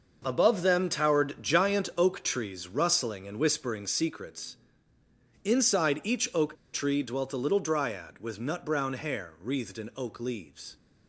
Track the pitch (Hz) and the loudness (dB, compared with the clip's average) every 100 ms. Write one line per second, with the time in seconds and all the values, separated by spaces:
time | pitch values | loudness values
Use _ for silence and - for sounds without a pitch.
0 | _ _ 131 123 208 196 180 180 180 143 | _ _ -4 4 6 6 4 4 2 2
1 | 151 147 143 - - 165 196 202 - - | 4 4 2 -2 2 4 4 0 -2 2
2 | 180 185 - 127 104 92 90 107 170 - | 2 2 -4 -4 -4 -8 -6 -2 2 2
3 | 120 101 98 107 151 - 127 107 101 - | 0 -6 -8 0 0 0 -4 -4 -4 -2
4 | 160 - 87 - - - _ _ _ _ | -2 -4 -14 -12 -14 -16 _ _ _ _
5 | _ _ _ _ 196 254 220 185 156 143 | _ _ _ _ 0 4 4 4 2 0
6 | 202 247 - 170 151 - _ - 143 143 | -2 -2 0 0 0 -2 _ -2 0 2
7 | 123 131 131 135 139 202 156 156 135 98 | 0 -4 -2 -2 2 2 2 0 0 -4
8 | 82 85 113 104 123 160 147 151 135 131 | -10 -8 -8 -4 -4 -4 -2 0 0 -4
9 | 151 120 87 78 98 139 101 101 107 - | -4 -4 -6 -10 -4 -4 -4 -8 -10 -6
10 | 123 - 123 117 76 - - - _ _ | -8 -6 -6 -6 -10 -16 -18 -20 _ _